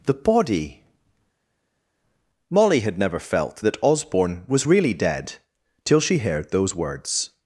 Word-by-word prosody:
"The 140 - +3
body!" 140 - 0 1.7
Molly 200 - +5
had 105 -2 -5
never 95 -4 -2
felt - - -3
that 110 0 0
Osborne 95 - 0
was 135 +1 +1
really 185 +6 +4
dead - - -3 0.5
till 150 +1 +4
she 170 +3 +1
heard 75 - -4
those 95 0 0
words. 85 - -3
135 Hz, 130 wpm, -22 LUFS, 95-155 Hz, 1.7 s, Molly